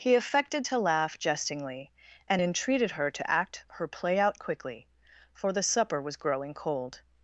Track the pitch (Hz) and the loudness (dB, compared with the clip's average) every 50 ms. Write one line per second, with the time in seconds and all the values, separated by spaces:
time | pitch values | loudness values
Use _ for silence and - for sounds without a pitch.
0 | - 254 247 247 226 - - 285 285 - - 294 247 - 262 247 208 175 160 156 | 6 6 4 4 4 4 2 2 2 2 -2 -4 -2 0 0 2 2 4 4 4
1 | 156 156 - - - 165 151 147 - - 147 147 143 135 127 131 139 _ _ _ | 2 0 -2 -2 0 0 0 0 -2 -6 -6 -6 -6 -8 -10 -10 -14 _ _ _
2 | - - - - _ - 196 185 180 180 170 - - - 262 262 240 185 - - | -20 -20 -20 -20 _ 0 2 2 2 2 0 -2 0 0 2 2 2 0 0 -2
3 | 143 143 - - - - 160 165 185 - - - - _ - - 170 156 - - | -2 -2 -2 -4 -2 0 0 0 0 -2 -8 -20 -18 _ -8 -8 -8 -8 -6 -4
4 | - 175 185 196 202 208 - - - - 156 - - 135 117 113 - _ _ _ | -2 0 2 4 2 2 0 -2 -6 -6 -6 -6 -6 -10 -10 -12 -18 _ _ _
5 | _ - - - - _ _ - - 196 185 202 190 - - 233 220 - 165 143 | _ -20 -20 -20 -20 _ _ -4 -2 0 0 0 0 0 2 0 0 0 0 -4
6 | 139 147 147 - - 151 139 135 139 143 147 - - 165 147 131 127 127 - - | -2 -6 -8 -4 -2 0 0 0 -2 -6 -10 -6 -4 -2 -2 -2 -4 -6 -10 -16
7 | _ _ _ _ | _ _ _ _